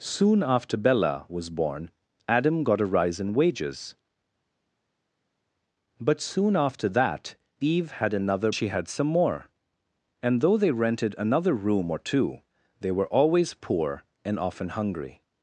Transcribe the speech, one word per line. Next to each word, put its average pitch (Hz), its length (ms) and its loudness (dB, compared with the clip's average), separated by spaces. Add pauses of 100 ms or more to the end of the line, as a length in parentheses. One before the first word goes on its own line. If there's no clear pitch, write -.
"Soon 208 380 2
after 127 360 0
Bella 101 520 2
was 85 220 -8
born 80 400 -4 (360)
Adam 143 360 2
got 107 180 2
a 104 60 2
rise 87 320 0
in 98 160 -4
wages, 120 580 -2 (2000)
but 147 200 0
soon 202 360 0
after 139 320 0
that 95 480 0 (240)
Eve 160 320 0
had 107 200 -2
another 98 400 0
she 107 160 -2
had 90 220 -4
some 147 180 -2
more, 151 420 0 (720)
and 123 200 2
though 185 160 4
they 202 140 2
rented 113 460 0
another 147 360 0
room 101 360 0
or 78 100 -2
two 85 420 -2 (400)
they 95 100 -2
were 92 160 0
always 160 460 2
poor 76 500 -4 (220)
and 104 120 -2
often 90 300 -4
hungry. 87 540 -6 (220)